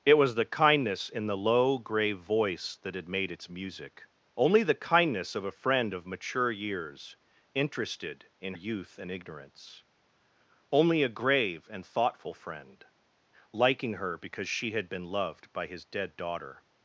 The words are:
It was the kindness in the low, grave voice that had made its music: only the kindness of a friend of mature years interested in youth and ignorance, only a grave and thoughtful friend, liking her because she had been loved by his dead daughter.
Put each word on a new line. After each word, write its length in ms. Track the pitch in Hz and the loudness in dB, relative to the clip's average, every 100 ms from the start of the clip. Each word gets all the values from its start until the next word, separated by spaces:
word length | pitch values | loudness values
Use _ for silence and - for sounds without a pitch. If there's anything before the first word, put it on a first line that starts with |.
It 140 | - 151 | 8 6
was 160 | 135 | 6
the 120 | 113 | 2
kindness 640 | 110 - 151 151 117 95 - | -2 4 6 6 2 -2 -6
in 180 | 117 107 | -4 -4
the 100 | 98 | 0
low, 400 | 104 120 131 131 | 4 4 4 2
grave 400 | 110 107 107 98 | -2 0 0 -2
voice 580 | 87 110 104 85 - - | -2 0 2 -2 -10 -8
that 140 | 95 | -8
had 120 | 92 85 | -8 -6
made 240 | 95 95 | -4 -4
its 160 | 85 - | -8 -10
music: 600 | 87 95 78 69 - - _ _ | -8 -8 -10 -16 -16 -20 _ _
only 280 | - 139 214 | 2 6 6
the 260 | 180 139 - | 4 0 4
kindness 460 | 170 170 104 85 | 4 4 0 -4
of 100 | - | -6
a 60 | 95 | -6
friend 420 | - 131 131 113 | -4 0 2 0
of 140 | 92 87 | -4 -8
mature 440 | 92 - 131 123 | -8 -4 -2 -2
years 640 | 104 104 95 78 69 - - _ _ _ | -2 -4 -4 -6 -12 -20 -20 _ _ _
interested 720 | 131 143 - 104 - 82 69 - _ | -4 -2 -2 -6 -6 -10 -10 -18 _
in 160 | 95 | -10
youth 460 | 92 101 107 87 - | -8 -6 -6 -8 -12
and 140 | 92 | -8
ignorance, 720 | 92 87 76 69 - - - _ _ _ _ _ _ _ _ _ | -8 -10 -16 -16 -20 -20 -20 _ _ _ _ _ _ _ _ _
only 320 | 143 170 165 | 4 6 4
a 140 | 131 107 | 0 0
grave 500 | 123 139 104 82 - | 2 2 2 -4 -10
and 160 | 104 90 | -14 -6
thoughtful 480 | 120 117 - 90 | 0 0 -2 -12
friend, 500 | 82 - 78 67 - - _ _ _ _ _ _ | -10 -12 -12 -14 -20 -20 _ _ _ _ _ _
liking 420 | 107 127 135 120 | 0 2 2 -4
her 240 | 92 95 85 | -4 -6 -6
because 300 | - - 95 | -10 -8 -6
she 240 | - 117 | -6 -4
had 180 | 107 90 | -6 -6
been 140 | 95 | -8
loved 480 | 87 101 90 76 - | -4 -2 -4 -6 -12
by 160 | 92 82 | -8 -8
his 160 | 87 | -10
dead 320 | - 104 92 - | -10 -8 -8 -6
daughter. 480 | 85 85 71 - _ _ | -6 -6 -10 -18 _ _